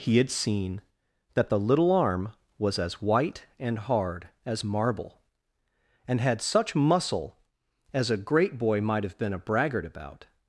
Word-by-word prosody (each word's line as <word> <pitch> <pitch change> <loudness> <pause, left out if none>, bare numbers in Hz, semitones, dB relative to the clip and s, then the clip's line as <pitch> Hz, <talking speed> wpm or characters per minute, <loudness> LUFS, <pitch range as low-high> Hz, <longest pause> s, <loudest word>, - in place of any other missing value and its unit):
He 115 -1 +3
had 130 +2 +4
seen 100 -6 -2 0.5
that - - +2
the 105 - +2
little 140 - +4
arm 110 - +2 0.2
was 100 -1 0
as 90 +5 -4
white 115 - +1
and 120 -3 -3
hard 90 -5 -2 0.2
as 110 -1 -3
marble, 105 +2 -2 0.9
and 125 -1 0
had 120 -4 +2
such 215 - +2
muscle 160 +4 +2 0.6
as 130 -4 0
a 110 - +3
great 150 - +2
boy 110 -3 +1
might 105 0 0
have 95 -2 -7
been 105 -4 -3
a - - -5
braggart 110 - 0
about. 85 - -14
110 Hz, 160 wpm, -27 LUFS, 100-130 Hz, 0.9 s, had